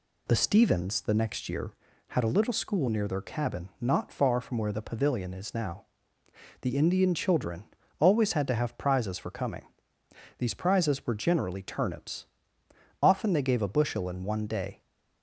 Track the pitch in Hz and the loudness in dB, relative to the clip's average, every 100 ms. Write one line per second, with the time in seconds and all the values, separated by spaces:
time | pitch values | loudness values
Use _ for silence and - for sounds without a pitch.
0 | _ _ - 120 - 208 220 90 90 - | _ _ 0 0 4 4 6 2 0 -4
1 | - 107 113 - - 85 82 _ _ _ | 0 0 0 -4 -6 -6 -6 _ _ _
2 | _ - 113 151 220 - - 196 127 110 | _ 0 2 2 0 -2 -2 0 0 0
3 | 104 95 - - 143 87 90 _ 120 170 | 0 -4 -6 -4 -4 -4 -8 _ 0 0
4 | 220 - 139 123 - 120 107 101 - 110 | -2 0 2 2 -2 -4 -2 -4 -6 -2
5 | 143 117 90 92 101 117 101 82 _ _ | 0 0 -6 -8 -8 -4 -4 -6 _ _
6 | _ _ _ - - - 127 131 160 185 | _ _ _ -20 -20 -6 -4 2 2 4
7 | 185 175 - 165 113 87 - _ _ _ | 2 0 0 0 0 -8 -12 _ _ _
8 | 165 214 214 160 139 113 120 - 139 135 | 4 6 2 0 0 0 -2 -2 0 0
9 | 104 92 - - 123 87 - _ _ _ | 0 -6 -10 -6 -6 -6 -14 _ _ _
10 | _ - - _ 120 - 180 196 156 135 | _ -20 -20 _ -4 0 2 2 2 -2
11 | - 107 - 170 95 92 92 - 110 82 | -2 -2 0 0 0 -4 -8 -2 -2 -4
12 | - - - _ _ _ _ _ _ _ | -12 -14 -16 _ _ _ _ _ _ _
13 | - 190 214 160 131 123 101 147 151 104 | 4 4 2 2 2 2 2 2 0 0
14 | 90 90 95 107 107 110 92 - _ _ | -4 -4 -4 -2 -2 -4 -4 -10 _ _
15 | _ _ | _ _